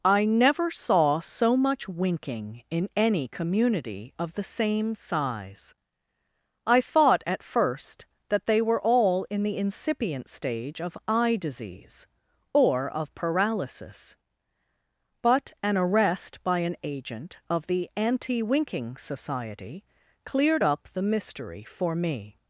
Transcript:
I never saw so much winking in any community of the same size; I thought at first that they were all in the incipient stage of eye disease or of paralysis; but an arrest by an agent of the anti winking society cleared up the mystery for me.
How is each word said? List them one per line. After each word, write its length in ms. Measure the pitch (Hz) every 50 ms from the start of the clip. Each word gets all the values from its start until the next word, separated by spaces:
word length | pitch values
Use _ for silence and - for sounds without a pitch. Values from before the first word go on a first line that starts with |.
| -
I 220 | 190 202 202 214
never 460 | 214 220 226 247 269 294 - 339 339
saw 480 | - - - - 208 175 156 143 147 165
so 360 | - - - - 233 226 247
much 320 | 262 262 269 277 - -
winking 760 | - 175 165 185 185 175 160 - 147 123 110 107 107 113 120 _ _
in 180 | 165 165 180 - _
any 320 | 208 220 226 214 165 135
community 880 | 120 - - 170 170 185 214 233 247 220 165 120 117 101 98 107 131 _
of 180 | - 170 165 -
the 100 | 220 190
same 500 | - - - 220 214 214 214 220 220 220
size; 800 | - - - 180 156 143 131 117 107 98 98 101 - - - - _ _ _ _ _ _ _ _ _ _ _ _ _ _ _ _ _ _
I 160 | 220 240 254
thought 400 | 247 - - 311 302 269 196 - -
at 160 | - 180 -
first 640 | - - - 247 196 135 127 143 - - - - - _ _ _ _ _
that 160 | 208 202 _
they 160 | - 214 220
were 200 | 226 220 226 -
all 460 | - 226 240 247 226 190 180 185 190 -
in 140 | 208 202
the 140 | 202 208 196
incipient 720 | - 202 202 - - - 311 302 _ 240 180 147 131 - -
stage 520 | - - - 135 117 113 117 143 156 -
of 160 | 165 175 - - _ -
eye 260 | 220 233 240 233 233
disease 720 | 196 175 151 123 - 117 98 87 92 - - - - - _ _ _ _ _ _ _ _ _
or 360 | - 294 269 175 131 123 135 -
of 240 | - 156 156 -
paralysis; 1000 | _ - - 165 165 180 202 220 226 202 139 120 - - 98 87 98 - - - - _ _ _ _ _ _ _ _ _ _ _ _ _ _ _ _ _ _ _ _ _
but 300 | - 240 254 277 _ - - _ -
an 120 | 208 202
arrest 640 | 190 180 180 190 220 214 175 180 - - - - - _
by 140 | 185 180 175
an 180 | 170 170 180 _ -
agent 540 | 151 143 139 127 - 120 110 131 190 - - _ _
of 180 | 170 165 -
the 240 | - 180 185 175 - _
anti 440 | 208 214 226 254 247 - - 247 233
winking 540 | 220 208 262 302 302 - - 151 117 113 131
society 880 | - - - 147 - - - 139 127 120 110 104 - 95 101 139 196 _ _ _ _ _ _ _ _
cleared 400 | _ - - 269 285 311 320 311
up 300 | 208 151 147 - _ -
the 160 | _ 185 190
mystery 560 | 208 220 214 - - - - 123 95 85 98 110
for 320 | - - - 185 170 165
me. 420 | 170 175 170 147 113 101 107 _ _ _